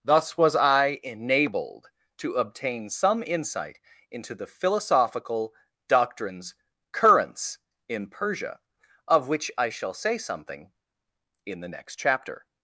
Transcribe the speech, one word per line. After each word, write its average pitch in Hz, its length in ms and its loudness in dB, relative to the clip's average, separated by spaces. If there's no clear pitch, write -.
Thus 151 340 2
was 160 180 4
I 139 480 4
enabled 110 840 -2
to 139 160 -6
obtain 117 560 -6
some 220 340 0
insight 143 560 -6
into 117 240 -12
the 101 120 -10
philosophical 123 1040 0
doctrines 104 680 2
currents - 680 2
in 104 200 -6
Persia, 196 520 -8
of 151 200 2
which 151 300 -4
I 120 120 0
shall 98 240 -6
say 226 240 -4
something 76 540 -12
in 95 160 -10
the 87 60 -12
next - 300 -14
chapter. - 500 -4